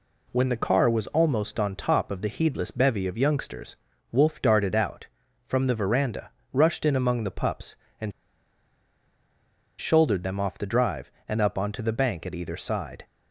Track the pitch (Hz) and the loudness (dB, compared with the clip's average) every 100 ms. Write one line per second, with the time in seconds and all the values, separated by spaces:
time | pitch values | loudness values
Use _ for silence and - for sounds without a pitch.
0 | _ _ _ 123 127 120 - 190 131 113 | _ _ _ -2 0 -2 2 4 4 2
1 | 104 156 165 117 104 - 101 95 - 143 | 0 0 2 2 -2 -2 -2 -2 0 0
2 | - 95 104 - 160 131 90 - 131 110 | 0 -4 -4 0 0 0 -4 2 2 2
3 | 92 101 139 147 - 60 - - _ _ | -2 0 0 0 -4 -12 -12 -18 _ _
4 | _ 120 156 - 127 107 98 107 98 - | _ 2 2 2 4 4 4 0 -2 -6
5 | - _ _ _ _ 131 131 113 98 123 | -20 _ _ _ _ 0 0 0 2 0
6 | 135 71 - _ _ 127 160 - 156 135 | 0 -4 -10 _ _ 2 2 4 0 2
7 | 123 120 107 - 120 76 - - _ _ | 0 0 -2 -2 -2 -4 -12 -16 _ _
8 | 107 - _ _ _ _ _ _ _ _ | -8 -8 _ _ _ _ _ _ _ _
9 | _ _ _ _ _ _ _ - - 160 | _ _ _ _ _ _ _ -10 2 4
10 | 151 95 92 98 101 - 98 117 117 73 | 4 2 0 -2 -4 -4 -2 0 0 -2
11 | - _ - 110 104 - 104 104 113 113 | -10 _ -6 0 0 0 -4 -2 -4 0
12 | 131 90 92 82 85 80 - 107 73 65 | -2 -2 -6 -6 -6 -6 -4 -4 -6 -12
13 | - _ _ | -18 _ _